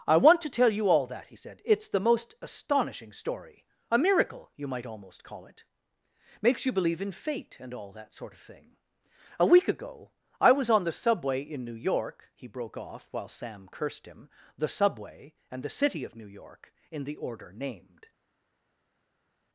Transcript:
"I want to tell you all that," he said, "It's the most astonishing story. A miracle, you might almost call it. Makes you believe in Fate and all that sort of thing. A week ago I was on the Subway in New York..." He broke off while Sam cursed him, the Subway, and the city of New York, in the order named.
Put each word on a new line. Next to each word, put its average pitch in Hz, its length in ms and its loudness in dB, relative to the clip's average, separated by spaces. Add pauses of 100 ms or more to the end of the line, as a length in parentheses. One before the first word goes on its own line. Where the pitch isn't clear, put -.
"I 156 100 6
want 320 240 8
to 302 80 -6
tell 240 200 4
you 208 200 0
all 151 160 6
that," 117 220 -12
he - 100 -20
said, 104 300 -14
"It's 208 240 2
the 190 120 2
most 226 400 2
astonishing 147 720 0
story. 92 540 -8 (240)
A 233 80 4
miracle, 330 560 0
you 143 140 -8
might 127 180 -6
almost 101 380 -10
call 95 220 -14
it. - 180 -20 (760)
Makes 247 260 2
you 254 60 0
believe 170 300 0
in 202 80 -4
Fate - 480 -8
and 127 160 -12
all 104 180 -10
that 107 220 -16
sort 113 180 -10
of - 60 -20
thing. 78 380 -20 (640)
A 175 60 6
week 349 220 8
ago 82 440 -8 (280)
I 202 120 8
was 262 180 2
on 214 140 6
the 165 80 0
Subway 143 500 0
in 147 220 -8
New 117 100 -8
York..." 127 640 -4
He - 100 -18
broke 117 320 -10
off 98 320 -12
while 104 180 -6
Sam 101 440 -6
cursed - 340 -6
him, 87 240 -18 (260)
the 147 120 -2
Subway, 107 640 -2 (160)
and 131 140 -8
the 143 120 0
city 165 280 2
of 110 100 -10
New 110 140 -14
York, 82 440 -18 (200)
in 151 100 -6
the 147 140 -8
order 117 360 -8
named. 113 540 -12 (1500)